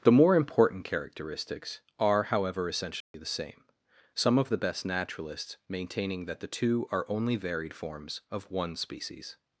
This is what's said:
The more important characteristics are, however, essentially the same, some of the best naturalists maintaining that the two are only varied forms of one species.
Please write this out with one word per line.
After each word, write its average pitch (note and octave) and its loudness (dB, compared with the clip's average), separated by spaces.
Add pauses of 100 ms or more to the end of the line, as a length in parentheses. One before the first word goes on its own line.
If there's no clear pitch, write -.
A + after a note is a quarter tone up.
The B2 10
more D#3 10
important A2+ 4
characteristics - -8 (180)
are, G#2 4
however, F#2 0
essentially E2 -8
the D#2 -16
same, - -8 (500)
some B2 4
of C3+ 0
the A2 0
best F2+ -4
naturalists F2+ -6 (120)
maintaining F#2 -6
that E2 -8
the - -8
two A#2+ 0
are F#2+ -2
only A2+ 0
varied F2 -4
forms D2+ -10 (100)
of G2+ -8
one F2 -2
species. - -12 (240)